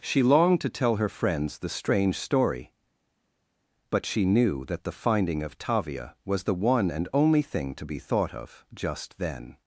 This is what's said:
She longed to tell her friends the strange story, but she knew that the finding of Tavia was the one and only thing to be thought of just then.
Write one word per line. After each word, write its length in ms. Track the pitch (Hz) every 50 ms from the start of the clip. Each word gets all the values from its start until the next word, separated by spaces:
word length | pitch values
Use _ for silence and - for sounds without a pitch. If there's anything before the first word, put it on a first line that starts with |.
| -
She 200 | - - 143 123
longed 380 | 123 139 156 170 180 185 170
to 80 | - 131
tell 260 | - - 131 120 113
her 140 | 101 110 98
friends 500 | - - - 101 85 73 73 76 - -
the 100 | - 85
strange 480 | - - - - 123 98 98 98 85
story, 560 | - - - - 131 127 92 67 62 - - _ _ _ _ _ _ _ _ _ _ _ _ _ _ _ _ _ _ _ _ _ _ _ _
but 160 | - 101 -
she 180 | - - 110 98
knew 400 | 92 98 117 123 101 71 65 67
that 180 | 69 90 -
the 100 | _ 85
finding 500 | - - - 120 110 107 98 85 80 76
of 160 | 76 76 - _
Tavia 560 | - - 117 110 87 76 71 64 60 - - _ _
was 200 | 95 98 95 -
the 100 | - 95
one 360 | 87 98 120 131 123 101 87
and 160 | 73 78 90 -
only 300 | - 139 151 156 156 151
thing 320 | 147 - - 87 69 139 -
to 100 | - 90
be 140 | 76 78 69
thought 340 | - - 127 107 92 82
of 320 | - 58 57 - - - _ _
just 440 | - - - 82 73 - - - - -
then. 380 | 92 80 71 62 58 62 71 _ _ _